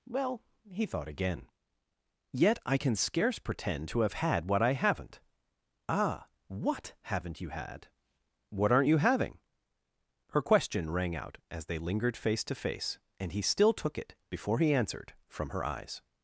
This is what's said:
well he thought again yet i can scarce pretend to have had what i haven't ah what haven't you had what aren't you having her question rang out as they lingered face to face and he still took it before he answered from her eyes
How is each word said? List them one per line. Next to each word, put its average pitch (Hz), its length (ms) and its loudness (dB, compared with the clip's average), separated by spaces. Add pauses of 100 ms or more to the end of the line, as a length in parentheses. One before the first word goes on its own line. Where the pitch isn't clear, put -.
well 262 360 -4 (260)
he 196 160 -2
thought 76 220 -4
again 78 400 -2 (840)
yet 160 320 2
i 135 140 0
can 127 200 2
scarce 220 420 0
pretend 80 520 -4
to 117 100 0
have 107 140 2
had 98 360 0
what 98 120 4
i 127 120 4
haven't 147 460 -2 (680)
ah 175 400 0 (200)
what 147 540 -4
haven't 85 380 -4
you 82 100 -6
had - 380 -10 (640)
what 104 220 4
aren't 135 160 6
you 156 120 6
having 202 420 2 (920)
her 147 100 2
question 95 500 2
rang 87 240 0
out - 220 -8 (120)
as 82 180 -8
they 82 120 -2
lingered 104 380 0
face 110 260 0
to 131 120 -6
face - 440 -6 (200)
and 90 120 -4
he 98 100 -2
still 208 320 4
took - 240 -4
it - 180 -10 (140)
before - 300 -2
he 156 140 4
answered - 400 -2 (160)
from - 220 -6
her 95 120 -2
eyes 57 380 -6 (220)